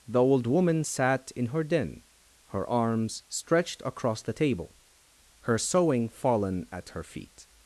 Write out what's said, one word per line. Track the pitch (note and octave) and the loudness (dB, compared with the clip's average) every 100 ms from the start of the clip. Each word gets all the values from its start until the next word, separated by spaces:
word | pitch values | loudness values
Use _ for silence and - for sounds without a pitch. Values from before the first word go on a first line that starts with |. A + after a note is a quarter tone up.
| - | 0
The | B2 | 4
old | B2+ C3+ A#2 | 6 4 4
woman | D#3 F3+ D#3+ | 2 4 2
sat | D3+ - C3 C3+ - | -2 0 0 0 -4
in | - A#2+ | -6 -4
her | D#3 | -2
den, | D3+ E3 F2+ A1+ _ _ _ _ _ | 0 0 -2 -8 _ _ _ _ _
her | G2 - | -6 -2
arms | A#2+ A2+ A2+ A2 - _ | 0 2 0 -2 -6 _
stretched | - - E3 F3 - | -12 0 0 0 -6
across | C3 - B2 A2 | -8 -4 -4 -2
the | - | -6
table, | - D3+ G2 D2+ _ _ _ _ _ _ _ | -2 0 0 -6 _ _ _ _ _ _ _
her | - A2+ | -2 -2
sewing | - F#3 E3+ B2 A2+ | 0 2 2 2 -2
fallen | - C3+ A2+ G2 F#2 E2 | -2 0 0 0 -4 -6
at | F2+ - | -14 -12
her | F2+ | -14
feet. | D#2 - - - - _ | -12 -14 -16 -20 -20 _